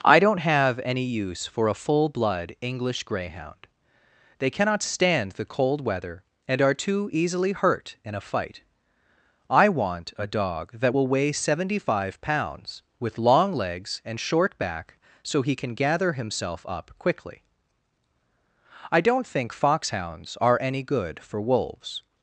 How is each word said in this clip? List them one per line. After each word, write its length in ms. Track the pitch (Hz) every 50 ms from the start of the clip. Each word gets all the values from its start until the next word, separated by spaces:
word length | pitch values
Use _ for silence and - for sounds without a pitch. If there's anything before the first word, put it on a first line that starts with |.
| -
I 140 | - 147
don't 220 | 160 196 214 214 180
have 400 | 147 170 151 143 135 131 120 123 -
any 200 | 123 127 131 127
use 420 | 127 120 110 101 92 87 - -
for 220 | - - 120 110
a 80 | 107 101
full 340 | - - - 147 151 151 156
blood 460 | 139 123 113 104 95 87 87 87 - _
English 440 | 123 123 127 127 123 123 123 - -
greyhound 640 | - 110 95 90 85 82 85 76 76 - _ - _ _ _ _ _ _ _ _ _ _ _ _ _ _ _
they 100 | 135 135
cannot 320 | - - 202 214 208 208
stand 520 | - - - - 180 180 170 139 104 95 -
the 120 | - 113
cold 360 | _ - - 131 131 143 147
weather 420 | 135 117 95 92 90 87 85 92 _ _ _ _ _
and 120 | - 131 131
are 140 | 139 135 131
too 340 | - - 202 196 202 202 202 -
easily 380 | 160 170 180 175 180 185 196
hurt 460 | 196 - - 180 131 - _ - - _ _
in 120 | 107 104
a 60 | 101
fight. 420 | - - - 120 82 - - - _ _ _ _ _ _ _ _ _ _ _ _ _ _ _ _ _
I 220 | _ 123 151 190 214
want 440 | 185 139 104 92 90 87 85 - _
a 80 | - 104
dog 460 | 101 - 110 101 92 85 80 80 - - 113
that 160 | 127 123
will 160 | 123 139 135 127
weigh 240 | 135 135 143 147
seventy 560 | 147 - - - 151 156 185 190 208 202 - -
five 320 | 113 101 98 95 - _
pounds, 600 | - - 151 147 117 78 69 - - - - - _ _ _ _
with 180 | 123 110 - -
long 340 | 113 120 127 151 185 202
legs 480 | 180 127 98 90 87 92 92 - - - _
and 160 | 113 113 113
short 360 | - - 165 160 180 196 -
back 400 | _ 107 90 85 80 78 - _ _ _ _ _ _
so 200 | _ - - 151
he 160 | 123 135 131
can 180 | - - 127 117
gather 380 | - 139 143 160 170 190 180
himself 520 | 143 127 117 110 - - 107 90 82 80 - -
up 240 | 92 82 - - - _
quickly. 420 | - 180 - - - 85 - _ _ _ _ _ _ _ _ _ _ _ _ _ _ _ _ _ _ _ _ _ _ _ _ _ _ _ - - - -
I 80 | - 165
don't 260 | 170 226 247 262 247
think 260 | - - 143 123 110
foxhounds 840 | - - - 143 151 160 - - - 98 87 85 82 82 85 - - -
are 200 | - 120 123 -
any 220 | 131 131 131 135
good 360 | 131 - 143 120 92 80 76 -
for 220 | - - - 107
wolves. 600 | 107 120 131 113 85 - - _ - - - - _ _ _ _